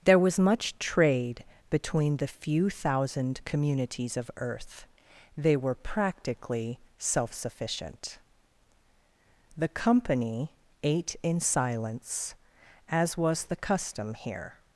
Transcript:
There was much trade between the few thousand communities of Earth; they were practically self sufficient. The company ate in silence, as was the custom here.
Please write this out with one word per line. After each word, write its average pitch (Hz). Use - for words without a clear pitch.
There 190
was 180
much 190
trade 127
between 147
the 139
few 160
thousand 135
communities 135
of 120
Earth; -
they 151
were 131
practically 120
self -
sufficient. -
The 160
company 135
ate 156
in 165
silence, 120
as 165
was 165
the 180
custom 110
here. 90